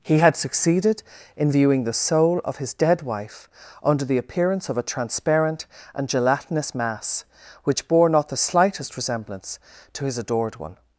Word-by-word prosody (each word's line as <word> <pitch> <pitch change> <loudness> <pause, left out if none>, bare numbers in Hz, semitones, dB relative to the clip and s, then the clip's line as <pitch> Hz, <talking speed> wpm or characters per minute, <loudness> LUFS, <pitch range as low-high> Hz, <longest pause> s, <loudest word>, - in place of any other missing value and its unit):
He 155 -1 +3
had 165 -3 +7
succeeded 185 +10 +1 0.3
in 150 -1 +2
viewing 140 -2 +4
the 115 0 -4
soul 165 +4 +3
of - - -6
his 135 -4 -6
dead 165 +1 +2
wife 105 -5 -9 0.3
under 145 -1 +2
the 130 -1 +1
appearance 180 +6 -2
of 125 - -4
a - - +1
transparent 155 +6 -1 0.3
and 140 -1 -5
gelatinous 135 +4 0
mass 115 -4 -4 0.4
which 140 -2 -1
bore 165 0 +6
not 150 -1 +2
the 135 - -6
slightest 175 -1 +2
resemblance 110 -6 -6 0.3
to 140 - -6
his 130 -3 -3
adored 115 0 -3
one. 80 +3 -13
140 Hz, 165 wpm, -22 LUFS, 120-160 Hz, 0.4 s, had